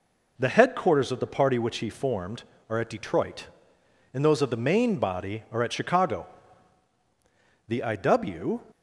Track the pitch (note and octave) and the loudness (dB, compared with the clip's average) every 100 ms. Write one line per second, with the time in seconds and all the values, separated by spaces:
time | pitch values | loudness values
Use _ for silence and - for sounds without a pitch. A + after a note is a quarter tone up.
0 | _ _ _ _ B2+ - B3+ - F#3 D3 | _ _ _ _ 4 6 6 4 2 4
1 | A#2+ B2+ A#2+ - C#3 B2 A2+ - A2+ - | 2 -4 -4 2 2 2 -2 -4 -8 -4
2 | C#3 G#2+ F2+ A#2+ - _ - A2+ A#2 A2 | -4 -4 -6 -12 -16 _ -6 -4 -4 -10
3 | - E3+ F#2 - - - _ _ _ _ | -2 0 -2 -8 -18 -20 _ _ _ _
4 | _ B2+ D3+ D3+ C3 A2+ B2+ G3+ B3 E3+ | _ 0 2 4 0 0 2 2 2 0
5 | G2+ F2+ G2 G#2+ - A#2 A#2 - - F3+ | -2 -2 -6 -8 -6 -4 -4 -4 -2 0
6 | F3+ F#2+ - - - - _ _ _ _ | 0 -4 -8 -20 -20 -20 _ _ _ _
7 | _ _ _ _ _ _ - A#2+ A#2 G#2+ | _ _ _ _ _ _ -6 -4 -4 -2
8 | C#3 A#3 G3 F2 A2+ A#3 - _ | 2 2 0 -6 -4 -6 -8 _